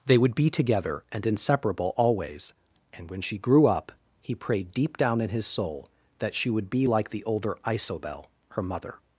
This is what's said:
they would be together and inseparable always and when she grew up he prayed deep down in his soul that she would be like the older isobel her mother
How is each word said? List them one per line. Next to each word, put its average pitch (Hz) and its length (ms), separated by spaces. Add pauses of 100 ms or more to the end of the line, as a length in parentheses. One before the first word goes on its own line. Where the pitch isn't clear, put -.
they 131 120
would 120 180
be 151 140
together 98 640
and 107 140
inseparable 107 680
always 92 580 (400)
and 85 160
when 92 120
she 107 160
grew 135 300
up 95 240 (300)
he 120 140
prayed 98 380
deep 143 240
down 117 220
in 113 100
his 107 180
soul 80 420 (300)
that 107 160
she - 140
would 107 200
be 127 160
like 110 260
the 104 140
older 107 420
isobel 76 640 (200)
her 101 140
mother - 360 (180)